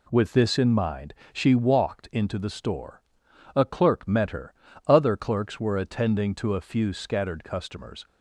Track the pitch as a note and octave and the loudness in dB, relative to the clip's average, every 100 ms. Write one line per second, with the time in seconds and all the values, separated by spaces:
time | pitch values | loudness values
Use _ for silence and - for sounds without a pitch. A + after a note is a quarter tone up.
0 | _ A#2+ G#2+ B2+ A#2 - B2 A2 E2+ C#2 | _ 0 2 2 2 2 2 2 0 -6
1 | D2 - - - C#3 B2+ A#2 C3+ E2 - | -12 -18 -18 0 4 4 4 2 0 -6
2 | - A#2 G#2 G#2 G#2 - A#2+ D2+ - - | -8 -4 -2 -2 -6 -6 -6 -6 -10 -20
3 | _ _ _ _ - C#3 C3 - F3 A#2 | _ _ _ _ -4 0 0 2 2 2
4 | - A2 G2+ - C2 _ - - - D3 | 0 0 0 -4 -12 _ -20 -10 4 4
5 | C#3+ G2+ - G#2 G#2+ - A2 G2+ F#2 - | 4 -2 -2 -4 -4 -4 -2 -2 -4 -2
6 | A#2 G#2 G2+ G2 A2+ G2 - A#2 G#2+ F#2 | 0 0 0 -2 -2 -4 -4 -2 -2 -4
7 | - G#2 F#2+ E2 - F#2 - - - - | -4 -4 -2 -6 -8 -8 -8 -14 -16 -18
8 | - _ | -20 _